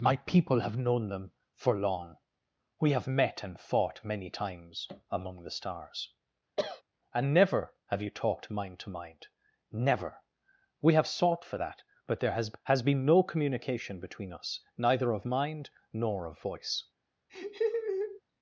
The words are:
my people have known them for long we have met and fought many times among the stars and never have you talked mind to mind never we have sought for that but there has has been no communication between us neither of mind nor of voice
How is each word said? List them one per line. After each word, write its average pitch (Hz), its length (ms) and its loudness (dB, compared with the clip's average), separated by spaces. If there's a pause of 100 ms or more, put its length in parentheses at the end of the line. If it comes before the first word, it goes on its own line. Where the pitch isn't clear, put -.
my 131 120 6
people 139 460 4
have 110 180 -2
known 123 300 2
them 95 220 -6 (220)
for 117 240 2
long 90 400 -2 (640)
we 156 100 4
have 135 180 0
met 131 360 2
and 92 160 -10
fought - 440 0
many 104 280 -4
times 87 560 -8 (240)
among 92 320 -4
the 82 100 -10
stars - 640 -10 (1000)
and 135 180 0
never 151 420 4 (120)
have 101 160 -4
you 104 80 -4
talked - 400 -4
mind 101 300 -6
to - 100 -10
mind 87 380 -12 (440)
never 110 500 0 (600)
we 156 100 8
have 156 160 4
sought 170 380 0
for 101 140 -6
that 85 260 -6 (240)
but - 140 -2
there 110 120 0
has 110 180 -2 (120)
has 135 180 2
been 135 240 2
no 165 160 8
communication 131 800 -2
between 92 320 -10
us - 320 -10 (140)
neither 120 320 2
of 110 160 -2
mind 143 420 -2 (240)
nor 107 320 -2
of 80 140 -10
voice - 460 -6 (1600)